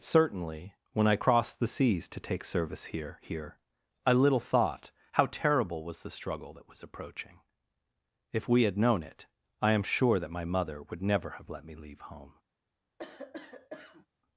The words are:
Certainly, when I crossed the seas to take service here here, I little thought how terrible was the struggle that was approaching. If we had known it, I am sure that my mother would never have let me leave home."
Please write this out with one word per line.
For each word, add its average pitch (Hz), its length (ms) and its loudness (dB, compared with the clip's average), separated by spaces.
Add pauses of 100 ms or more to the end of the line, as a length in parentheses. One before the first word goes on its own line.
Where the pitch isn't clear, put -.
Certainly, 90 680 0 (200)
when 107 120 4
I 107 100 6
crossed 120 440 2
the 117 80 0
seas 110 420 2
to - 100 -10
take - 240 -4
service 82 420 -2
here 76 360 -8
here, 78 380 -10 (440)
I 131 100 4
little 131 260 4
thought 101 500 0 (220)
how 143 160 4
terrible 95 580 0
was 82 160 -8
the - 80 -10
struggle 76 440 -8
that 76 140 -20
was - 140 -18
approaching. - 600 -14 (920)
If 113 160 -2
we 123 140 6
had 101 160 2
known 107 240 4
it, - 240 -16 (340)
I 110 120 4
am 104 100 2
sure 117 360 2
that 80 120 -6
my 85 120 -6
mother 82 380 -2
would 87 220 -10
never 95 280 0
have - 200 -14
let 76 120 -10
me 78 120 -14
leave 73 240 -16
home." 71 340 -16 (2000)